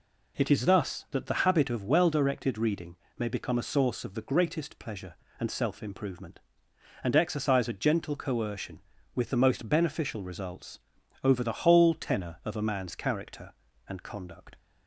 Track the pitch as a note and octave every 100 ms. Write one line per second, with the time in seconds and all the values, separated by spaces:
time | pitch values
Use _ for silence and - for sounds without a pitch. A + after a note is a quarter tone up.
0 | _ _ _ - C#3 B2+ C3 F#3 - -
1 | - C#3 - - F#3 E3+ C3+ A#2 G2 D#3
2 | F3 D3+ C#3 C#3 C3+ A2 A2+ G2+ F2 E2+
3 | _ - A#2+ A#2+ - A#2+ G#2+ D3 C3 -
4 | G#2+ G#2 - C#3+ F3 - C#3+ - - G2+
5 | F2+ - _ - A#2 - A#2 - G#2 F#2+
6 | G2+ F2+ F2+ - _ _ _ _ - -
7 | C3 C#3 E3+ D3 - C3 A#2 G2+ D3 E3
8 | D#3 D3 - A#2+ G#2+ G2+ - D#2 _ _
9 | _ - A#2 B2 C3 - G#2+ D3+ E3+ -
10 | D3 G#2+ F#2 F2+ F#2 F2 - - _ _
11 | _ _ C3+ B2+ A#2 - E3 F3 E3+ D#3+
12 | - A#2 E2+ D#2+ A2 G#2+ G#2+ G2+ F#2 -
13 | C#3 G#2 G2 - F#2 _ _ _ - F#2+
14 | - G#2 F2+ E2+ - - _ _